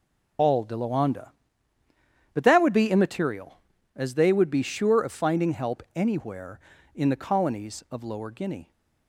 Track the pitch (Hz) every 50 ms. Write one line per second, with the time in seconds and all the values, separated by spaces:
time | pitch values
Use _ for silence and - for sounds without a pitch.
0 | _ _ _ _ _ _ _ - 151 151 139 123 110 107 113 113 123 117 123 135
1 | 143 143 123 - - - _ _ _ _ _ _ _ _ _ _ _ _ _ _
2 | _ _ _ _ _ _ _ 151 143 240 311 359 349 294 185 220 220 220 190 196
3 | 196 - - - 170 139 107 95 92 - - _ _ _ _ _ _ _ _ -
4 | 131 127 123 151 160 185 196 202 185 151 143 139 135 - - - 208 214 226 226
5 | - 127 - - 165 156 165 170 170 170 147 - 131 117 120 - - _ _ 165
6 | 196 233 214 156 - 110 95 92 92 90 95 - _ - - _ _ _ _ -
7 | 147 139 135 - - - 196 196 185 147 117 104 104 107 107 - - _ 131 120
8 | 117 117 107 107 110 110 117 - 190 196 156 92 82 _ _ _ _ _ _ _
9 | _